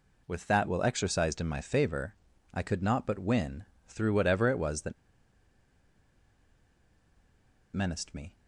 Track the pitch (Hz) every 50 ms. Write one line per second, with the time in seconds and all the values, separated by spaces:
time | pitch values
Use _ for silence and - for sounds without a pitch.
0 | _ _ _ _ _ - 90 85 - - 107 104 101 - 92 87 - 120 - -
1 | 104 92 - 92 82 82 78 - 87 80 76 69 - - - 135 147 92 80 69
2 | 67 - - _ _ _ _ _ _ _ - 95 90 - 101 90 92 101 120 131
3 | - - 107 98 95 95 123 117 80 69 67 73 98 - _ - _ - - -
4 | 110 110 104 104 95 87 92 95 113 123 135 - 80 76 78 76 - - - _
5 | _ _ _ _ _ _ _ _ _ _ _ _ _ _ _ _ _ _ _ _
6 | _ _ _ _ _ _ _ _ _ _ _ _ _ _ _ _ _ _ _ _
7 | _ _ _ _ _ _ _ _ _ _ _ _ _ _ - 92 98 90 80 -
8 | - - - 76 73 92 _ _ _